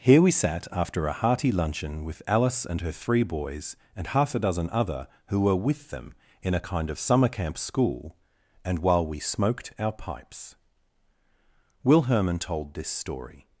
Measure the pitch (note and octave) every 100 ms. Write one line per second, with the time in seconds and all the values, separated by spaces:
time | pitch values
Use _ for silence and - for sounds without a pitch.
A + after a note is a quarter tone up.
0 | B2+ C#3+ F3+ - E2 E2+ - F2+ E2+ F2+
1 | D2+ D2 A2+ B2+ C3+ F#2+ D#2+ D2+ D2+ D2+
2 | D#2 - - A2 B2 - - E2+ E2+ -
3 | - A#2+ G#2 D#2+ C#2 D2 - - _ -
4 | D#2+ C3+ C#3+ B2 G2+ F2 E2+ A2+ G2+ C2+
5 | C2+ _ _ G2+ G2 F#2 A2+ D3 - B1+
6 | A#1+ - _ _ F#2+ F2+ - F2 D#2 D2+
7 | - B2 B2+ - E2 - - - A#2 B1
8 | - - _ _ _ _ F#2 F2 F2+ F2
9 | D#2+ D2+ - - G#2 A#2+ - - A2 -
10 | - C2 - - - - _ _ _ _
11 | _ _ _ _ _ _ _ _ B2+ D#3+
12 | B2+ A#2 F#2 E2+ - D#2+ D2 D2 D2+ -
13 | - C2+ B1 C#2 _ _